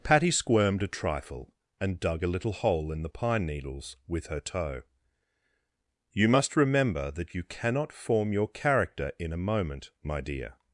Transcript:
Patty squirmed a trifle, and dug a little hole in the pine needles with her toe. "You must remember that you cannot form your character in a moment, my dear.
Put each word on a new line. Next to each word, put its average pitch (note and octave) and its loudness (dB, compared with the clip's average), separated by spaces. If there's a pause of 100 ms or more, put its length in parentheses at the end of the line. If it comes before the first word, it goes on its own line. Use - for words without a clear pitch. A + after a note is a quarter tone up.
Patty D#3 6
squirmed G2+ 4
a G2+ 0
trifle, C#2+ -6 (260)
and F#2+ -2
dug E2 -2
a F2+ 0
little F#2 -2
hole D#2+ 0
in D#2 -4
the E2 -6
pine A2+ -2
needles C#2 -8 (100)
with E2 -2
her D2+ -4
toe. C#2+ -6 (1300)
"You G#2 4
must C3+ 4
remember C3 2
that E2+ -8
you F2 -6
cannot C3+ -4
form G#2+ 0
your G#2 2
character G2 0
in E2 -4
a F2 -4
moment, F2+ -2 (120)
my D2 -4
dear. C2 -8 (180)